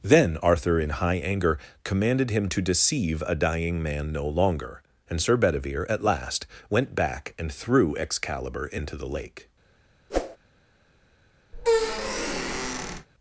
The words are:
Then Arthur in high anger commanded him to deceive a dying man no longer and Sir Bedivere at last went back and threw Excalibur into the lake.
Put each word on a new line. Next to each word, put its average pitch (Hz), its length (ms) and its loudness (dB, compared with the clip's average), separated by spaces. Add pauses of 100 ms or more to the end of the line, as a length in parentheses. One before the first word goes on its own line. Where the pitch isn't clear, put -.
Then 104 400 6
Arthur 85 380 4
in 76 120 0
high 90 260 0
anger 85 420 0 (240)
commanded 120 480 2
him 104 200 0
to 101 100 0
deceive 87 600 0
a 85 120 0
dying 82 480 0
man 76 300 -4
no 73 140 -2
longer 76 560 0 (280)
and 80 120 -2
Sir 123 160 4
Bedivere 78 500 0
at 107 160 -4
last 73 440 -2 (240)
went 120 260 2
back 69 420 -2
and 78 140 -4
threw 113 460 2
Excalibur 69 720 -6
into 76 280 -8
the 67 120 -8
lake. 65 420 -10 (3750)